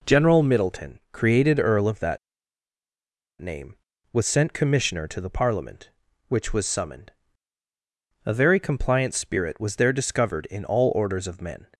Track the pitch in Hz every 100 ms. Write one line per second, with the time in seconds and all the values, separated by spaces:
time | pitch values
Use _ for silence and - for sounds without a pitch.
0 | - 139 160 165 143 120 92 - 71 -
1 | _ - 113 117 147 143 107 107 104 107
2 | 82 76 _ _ _ _ _ _ _ _
3 | _ _ _ _ 87 76 67 - _ _
4 | _ 120 - 143 156 - 147 139 - 85
5 | 78 - 92 - 123 101 64 - - _
6 | _ _ _ 117 - 110 - - 82 64
7 | - _ _ _ _ _ _ _ _ _
8 | _ _ - 110 147 190 - 143 - 131
9 | 127 - - 95 82 - 107 - 123 131
10 | - - 117 78 76 101 - 107 127 -
11 | 101 95 92 87 87 53 -